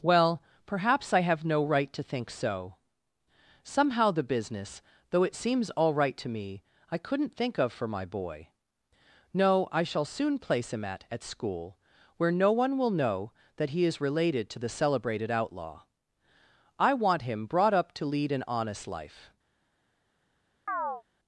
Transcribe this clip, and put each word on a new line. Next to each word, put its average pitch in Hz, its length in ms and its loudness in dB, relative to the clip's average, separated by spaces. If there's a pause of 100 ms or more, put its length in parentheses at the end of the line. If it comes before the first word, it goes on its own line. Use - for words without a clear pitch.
"Well, 170 380 6 (240)
perhaps 220 480 0
I 190 60 6
have 170 260 2
no 156 180 2
right 143 300 2
to - 80 -8
think 127 300 -6
so. 95 460 -4 (840)
Somehow 240 480 2
the 160 140 0
business, 113 580 -4 (300)
though 180 120 4
it - 120 0
seems 240 360 -2
all 160 220 2
right 143 240 0
to - 120 -8
me, 101 340 -8 (260)
I 170 80 -4
couldn't 277 380 -4
think 240 240 -2
of 123 120 2
for - 160 -6
my 98 180 -4
boy. 85 440 -8 (840)
No, 190 400 2
I 165 120 0
shall 151 220 -2
soon 285 340 -2
place - 340 -2
him 110 100 -4
at 95 280 -6
at 120 120 -8
school, 92 540 -8 (400)
where 170 140 2
no 190 220 4
one 262 240 0
will 254 140 0
know 117 420 0 (240)
that 147 140 -2
he 175 140 2
is 165 160 -2
related 143 500 0
to - 80 -12
the 117 100 -4
celebrated 113 640 0
outlaw. 90 520 -4 (960)
I 226 140 4
want 190 300 2
him 110 220 -4
brought 190 280 4
up 175 220 2
to 165 100 -4
lead 147 260 0
an 131 160 0
honest 113 400 -4
life." 80 460 -12 (2000)